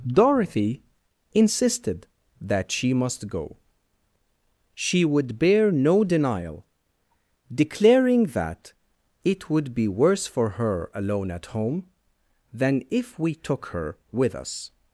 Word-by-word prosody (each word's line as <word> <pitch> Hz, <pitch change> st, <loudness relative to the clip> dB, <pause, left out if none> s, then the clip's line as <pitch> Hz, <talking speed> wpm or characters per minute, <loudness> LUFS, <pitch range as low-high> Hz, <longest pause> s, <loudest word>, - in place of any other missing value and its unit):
Dorothy 140 Hz, -, +3 dB, 0.5 s
insisted 235 Hz, +3 st, +2 dB, 0.3 s
that -, -, -3 dB
she 125 Hz, -1 st, 0 dB
must 125 Hz, -3 st, -2 dB
go. -, -, -9 dB, 1.2 s
She 180 Hz, -2 st, +1 dB
would 145 Hz, -7 st, 0 dB
bear 205 Hz, -, +5 dB
no 165 Hz, +7 st, +4 dB
denial, 125 Hz, -, -2 dB, 0.9 s
declaring 230 Hz, -, +5 dB
that 80 Hz, -, -7 dB, 0.5 s
it 185 Hz, -2 st, -2 dB
would 150 Hz, -6 st, -1 dB
be 115 Hz, -2 st, 0 dB
worse 190 Hz, -, +2 dB
for 115 Hz, -4 st, -1 dB
her 100 Hz, -4 st, -4 dB
alone 100 Hz, -1 st, -3 dB
at 85 Hz, 0 st, -11 dB
home, 125 Hz, -, -4 dB, 0.7 s
than 130 Hz, +2 st, 0 dB
if 245 Hz, -3 st, -4 dB
we 160 Hz, -1 st, -1 dB
took 145 Hz, -3 st, -6 dB
her 80 Hz, -3 st, -8 dB
with -, -, 0 dB
us. -, -, -9 dB
145 Hz, 115 wpm, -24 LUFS, -, 1.2 s, bear